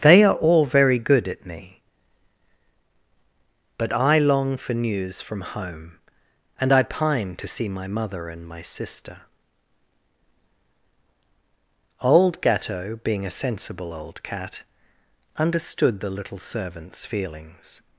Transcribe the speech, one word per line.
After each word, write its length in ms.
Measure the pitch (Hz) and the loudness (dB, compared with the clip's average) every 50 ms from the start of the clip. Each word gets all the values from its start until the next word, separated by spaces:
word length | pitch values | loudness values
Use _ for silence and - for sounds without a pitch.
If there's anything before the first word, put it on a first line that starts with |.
they 220 | - 147 170 202 214 | 10 10 10 10 8
are 120 | 196 190 | 6 4
all 300 | - - 156 175 165 151 | 4 4 4 6 4 4
very 340 | 131 - 139 139 131 127 120 | 4 4 4 6 6 4 0
good 280 | 117 - 143 123 92 | 4 4 4 4 4
at 180 | 95 85 _ - | -2 -8 _ -8
me; 360 | 90 85 82 90 - - _ _ _ _ _ _ _ _ _ _ _ _ _ _ _ _ _ _ _ _ _ _ _ _ _ _ _ _ _ _ _ _ _ _ _ _ _ _ _ _ | -12 -12 -12 -14 -18 -20 _ _ _ _ _ _ _ _ _ _ _ _ _ _ _ _ _ _ _ _ _ _ _ _ _ _ _ _ _ _ _ _ _ _ _ _ _ _ _ _
but 160 | - 113 - - | -6 -4 -2 0
I 260 | 117 127 143 156 156 | 2 2 4 4 4
long 380 | 147 143 139 139 135 135 135 | 4 4 2 2 2 -2 -4
for 160 | 127 - - 120 | -4 -4 -4 -2
news 480 | 117 120 113 104 98 92 92 92 - | -2 -2 -2 -2 -2 -4 -4 -6 -8
from 200 | - - 110 101 | -8 -8 -8 -8
home, 560 | 90 - - 104 95 90 85 78 82 85 - _ _ _ _ _ _ _ _ _ _ _ _ - | -8 -8 -8 -8 -8 -8 -10 -12 -14 -18 -20 _ _ _ _ _ _ _ _ _ _ _ _ -4
and 120 | 131 131 135 | 2 4 4
I 100 | 131 123 | 4 4
pine 520 | - - - 156 156 147 127 101 92 82 | 2 -2 -2 0 0 0 0 -2 -6 -8
to 100 | - - | -8 -6
see 200 | - - - 120 | -4 -4 -2 -2
my 200 | 101 98 95 95 | -4 -4 -6 -6
mother 420 | 95 101 110 113 98 95 87 85 85 | -4 -4 -4 -4 -4 -6 -8 -8 -8
and 160 | 82 85 85 | -10 -12 -12
my 160 | 82 85 82 | -12 -12 -8
sister." 600 | 82 - - - 117 - - - _ - 90 - - _ _ _ _ _ _ _ _ _ _ _ _ _ _ _ _ _ _ _ _ _ _ _ _ _ _ _ _ _ _ _ _ _ _ _ _ _ _ _ _ _ _ _ _ _ _ _ _ _ _ _ _ _ _ _ | -4 -4 -4 -2 -2 -2 -2 -4 _ -8 -16 -16 -20 _ _ _ _ _ _ _ _ _ _ _ _ _ _ _ _ _ _ _ _ _ _ _ _ _ _ _ _ _ _ _ _ _ _ _ _ _ _ _ _ _ _ _ _ _ _ _ _ _ _ _ _ _ _ _
Old 400 | - 123 143 175 190 185 165 - | 2 6 6 6 6 4 0 0
Gatto, 580 | - 123 107 - - - 104 90 90 101 113 113 _ | 0 0 0 0 -2 -6 -6 -6 -6 -8 -10 -6 _
being 220 | 123 107 101 98 | -2 -2 -2 -2
a 60 | 92 | 0
sensible 600 | - - - 127 113 104 - - 95 90 92 85 82 | 0 0 0 0 -2 -4 -6 -8 -6 -10 -10 -10 -8
old 300 | 80 78 80 - - - | -10 -12 -12 -14 -14 -10
cat, 400 | - 101 95 92 92 - - - _ _ _ _ _ _ _ _ _ _ _ _ _ _ | -8 -8 -8 -8 -10 -10 -14 -14 _ _ _ _ _ _ _ _ _ _ _ _ _ _
understood 640 | - 156 170 165 165 - - - - 156 131 107 98 | -2 -2 0 0 -2 -4 -4 0 2 2 0 2 -2
the 100 | 107 98 | -8 -8
little 300 | 95 98 98 - 101 92 | -6 -8 -8 -10 -10 -10
servant's 680 | - - - 113 95 90 85 85 82 92 - - - | -8 -6 -6 -6 -6 -6 -8 -12 -14 -10 -10 -10 -8
feelings. 800 | - - 104 95 85 78 78 78 80 80 - - - - - _ _ _ | -6 -4 -4 -4 -6 -8 -12 -16 -18 -20 -14 -8 -8 -8 -8 _ _ _